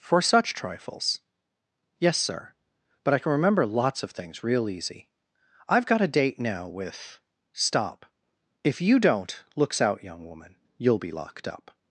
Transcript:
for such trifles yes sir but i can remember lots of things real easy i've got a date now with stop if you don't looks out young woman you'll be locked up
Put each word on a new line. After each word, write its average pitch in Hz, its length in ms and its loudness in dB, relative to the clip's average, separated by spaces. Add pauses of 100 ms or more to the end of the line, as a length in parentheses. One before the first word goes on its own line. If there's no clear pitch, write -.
for - 200 2
such - 340 2
trifles - 640 -8 (760)
yes 170 180 2
sir - 360 -6 (500)
but 139 100 4
i 139 60 2
can 160 120 -2
remember 165 340 2
lots 117 380 -2
of - 80 -10
things 87 320 -12
real 117 240 0
easy - 420 -10 (600)
i've 240 160 4
got 226 160 2
a 196 60 2
date 139 300 2
now 98 300 -4
with 87 540 -12 (320)
stop - 540 -4 (560)
if 151 180 0
you 220 180 6
don't 120 420 2 (140)
looks 147 240 0
out 104 240 2
young 85 240 -14
woman 82 300 -18 (200)
you'll 120 200 4
be 90 140 -6
locked - 360 -10
up - 300 -14 (140)